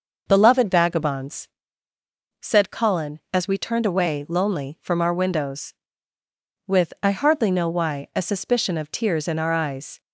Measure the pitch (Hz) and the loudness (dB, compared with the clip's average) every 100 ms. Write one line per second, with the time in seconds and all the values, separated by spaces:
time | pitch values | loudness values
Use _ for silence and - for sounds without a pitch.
0 | _ _ _ 196 220 247 214 180 170 170 | _ _ _ 6 6 6 2 2 4 2
1 | 147 139 135 - - _ _ _ _ _ | 0 -4 -6 -8 -10 _ _ _ _ _
2 | _ _ _ _ - 214 196 - 226 175 | _ _ _ _ 2 2 2 -2 0 0
3 | 151 147 _ 185 180 196 - 233 220 175 | -4 -10 _ -4 -2 -4 -2 -2 0 0
4 | 175 147 147 170 202 170 135 156 - 175 | 0 -2 -2 -2 0 -2 -6 -10 -4 -2
5 | 170 175 185 165 139 135 - _ _ _ | 0 0 -2 -2 -4 -8 -12 _ _ _
6 | _ _ _ _ _ _ - 190 170 - | _ _ _ _ _ _ 0 0 0 0
7 | 196 196 294 311 208 185 170 175 160 143 | -2 2 2 2 2 2 0 0 -2 -4
8 | - - - 196 - 240 - 165 151 - | -4 -4 -2 -4 0 0 0 -4 -4 -4
9 | 220 160 170 160 160 165 151 135 - - | -2 0 -2 -2 -2 -2 -2 -6 -10 -14
10 | _ | _